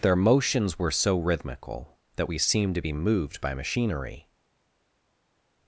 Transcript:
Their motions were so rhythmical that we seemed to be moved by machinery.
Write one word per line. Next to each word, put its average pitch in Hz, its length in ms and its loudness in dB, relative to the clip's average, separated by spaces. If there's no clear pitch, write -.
Their 92 140 4
motions 107 640 4
were 85 100 0
so 92 300 0
rhythmical 69 760 -4
that 85 160 -2
we 80 100 -4
seemed 98 380 0
to 87 60 -2
be 82 120 -4
moved 80 480 -2
by 67 140 -4
machinery. 69 760 -4